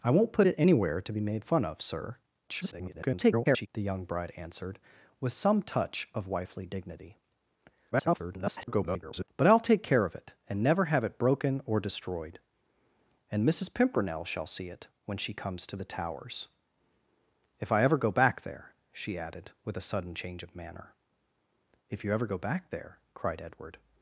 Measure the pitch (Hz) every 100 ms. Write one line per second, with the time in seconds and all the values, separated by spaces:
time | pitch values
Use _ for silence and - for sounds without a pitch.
0 | 123 151 226 - 190 - 175 143 87 82
1 | - 107 104 107 - 165 80 76 - 82
2 | - - _ _ _ - 90 87 90 80
3 | - 127 233 117 123 131 107 - 101 95
4 | 92 85 87 - 82 - 92 95 _ -
5 | _ _ 127 - 196 214 - 123 87 -
6 | - - 95 90 92 - 90 98 90 82
7 | 82 - _ _ _ _ - _ _ -
8 | 165 170 87 95 98 - - 107 85 90
9 | 80 - - - 156 226 226 214 - 131
10 | 92 - - _ _ 101 123 180 160 151
11 | 110 - 123 143 139 135 - 107 98 -
12 | - 87 80 - _ _ _ _ _ _
13 | _ _ _ 104 117 165 185 - 254 254
14 | 95 80 85 - 78 - 90 87 - _
15 | - 98 - 107 98 90 - 98 92 -
16 | 85 71 120 - - _ _ _ _ _
17 | _ _ _ _ _ _ - 107 131 147
18 | 117 104 127 - - 78 - _ _ -
19 | - 87 82 87 95 _ - 95 - 101
20 | 87 85 92 90 87 87 82 87 - _
21 | _ _ _ _ _ _ _ _ _ 101
22 | 101 107 113 92 98 175 _ 85 - -
23 | _ - 95 82 85 - 80 - _ _